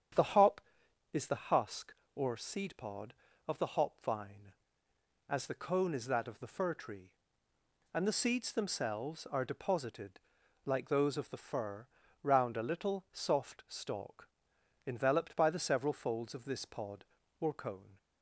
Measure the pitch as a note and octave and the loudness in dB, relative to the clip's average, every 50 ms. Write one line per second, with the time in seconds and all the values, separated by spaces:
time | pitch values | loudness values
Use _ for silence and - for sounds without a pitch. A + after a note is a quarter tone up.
0 | _ _ - - D#3 - - G#3 G3 - - - _ _ _ _ _ _ _ _ | _ _ 4 4 4 6 8 8 8 8 6 0 _ _ _ _ _ _ _ _
1 | _ _ - D3+ - - - - - - E3+ C#3 A2 - - - - - - _ | _ _ -4 -4 -2 -2 -4 -4 0 2 2 2 2 0 -10 -14 -14 -16 -20 _
2 | _ _ _ C#3 C#3 B2+ A#2 A2 - - - G3 G3 F3+ - - C3 G#2+ G2+ G2+ | _ _ _ -2 -2 -2 -2 -4 -8 -8 -6 -6 -6 -6 -8 -10 -10 -8 -8 -8
3 | G#2 B2+ - _ _ _ _ _ _ - D3+ - - B2+ - - D3 D3 _ _ | -10 -12 -14 _ _ _ _ _ _ -8 -2 -2 -4 -2 2 0 0 0 _ _
4 | - C3 A2+ G#2 G2+ G2+ G2 G2+ A2 A2 - _ _ _ _ _ _ _ _ _ | -2 -2 -2 -2 -4 -12 -14 -18 -20 -20 -20 _ _ _ _ _ _ _ _ _
5 | _ _ _ _ _ - C#3 C3+ - - B2+ _ - - F3+ F#3 F#3+ F3+ D#3 B2+ | _ _ _ _ _ -4 -4 -4 -4 -6 -8 _ -4 -2 0 0 2 0 -2 -4
6 | A2+ B2+ C3 A#2 A2+ B2 G#2+ - - - - - F#3+ F3+ D#3 - - - G#2 F#2+ | -2 0 -2 -2 -2 -4 -10 -12 -14 -12 -4 -2 -2 -2 -2 -6 -8 -12 -12 -12
7 | F#2 F#2 _ _ _ _ _ _ _ _ _ _ _ _ _ _ _ _ - E3 | -14 -20 _ _ _ _ _ _ _ _ _ _ _ _ _ _ _ _ -4 -2
8 | F#3 G#3+ G3+ - - A#3+ B3 B3 - - - A3+ G#3 F#3 - - C3+ A2+ G#2+ G#2+ | 0 0 0 0 0 0 0 0 -4 -4 -4 -4 -2 -2 -2 -2 0 -2 0 -2
9 | A#2+ D3 E3 - - - - C3 B2+ A#2 C#3+ _ - - F#3+ D#3+ B2+ A2+ - - | -4 -6 -8 -10 -10 -4 -2 -2 -2 -2 -6 _ 2 2 2 2 0 -6 -8 -10
10 | G2+ G2+ _ - _ _ _ _ _ _ _ _ _ C#3+ C3 C3 C3 - D3 C#3+ | -12 -12 _ -20 _ _ _ _ _ _ _ _ _ 0 0 0 0 2 2 4
11 | C#3+ C#3+ C3+ D3+ C3 - - - - - - C3+ A2 G#2 G2+ G#2 A#2+ _ _ _ | 4 4 2 -2 -6 -6 -10 -12 -8 -4 -4 -2 -2 -2 -6 -10 -14 _ _ _
12 | _ _ _ _ - C#3 C#3 C3 B2 A#2+ A2 A2+ A2 B2+ E3+ - - G3+ G3 F#3+ | _ _ _ _ 4 6 8 8 8 4 0 -2 -2 -2 -2 -2 0 -2 -2 -2
13 | _ _ _ - - - D#3 C#3 B2 - - - - _ - - - - A#2 G2+ | _ _ _ -6 2 2 2 2 2 -4 -18 -20 -16 _ -12 -10 -6 -6 -6 -6
14 | G2+ - - - - _ _ _ _ _ _ _ _ _ _ _ _ - A#2+ A2+ | -6 -10 -14 -20 -20 _ _ _ _ _ _ _ _ _ _ _ _ -6 -4 2
15 | C3 C3 C#3 E3 D#3+ - - - D#3+ D#3 E3 E3+ - - D3 B2+ B2+ D3 C#3+ - | 2 4 4 4 0 -2 2 4 4 4 4 0 0 2 0 2 2 0 -2 0
16 | - B2+ A2+ A2+ A#2 A#2 - C3 A#2 C3 C3 - - _ - - G#2+ G2+ G2+ G2 | -2 -2 -2 -2 -4 -6 -10 -12 -6 -6 -6 -6 -6 _ -8 -8 -8 -8 -10 -14
17 | - _ _ _ _ _ _ _ E3 D#3 C#3+ - - B2 G2 F#2 G2 G2+ G2+ - | -16 _ _ _ _ _ _ _ -4 -4 -4 -4 -8 -8 -8 -8 -14 -20 -20 -20
18 | _ _ _ _ | _ _ _ _